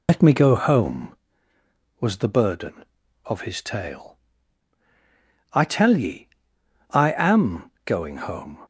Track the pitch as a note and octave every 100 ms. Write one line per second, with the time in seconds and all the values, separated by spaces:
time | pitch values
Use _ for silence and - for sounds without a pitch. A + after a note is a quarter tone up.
0 | - E3 D#3+ C3+ C#3 A#2+ - C3+ D#2+ B1+
1 | B1 _ _ _ _ _ _ _ _ _
2 | A#2 F#2 A2+ B2+ G#2 F2 - - _ _
3 | _ _ - A2 - F#2+ - G#2+ D#2+ C#2
4 | - _ _ _ _ _ _ _ _ _
5 | _ _ _ _ _ D3+ D#3+ - A3 G3
6 | F#2 - _ _ _ _ _ _ _ C#3+
7 | D3+ D3 E3 A3 C3 E2 - _ - F#2+
8 | D#2 C#2+ - E2+ D2 D2+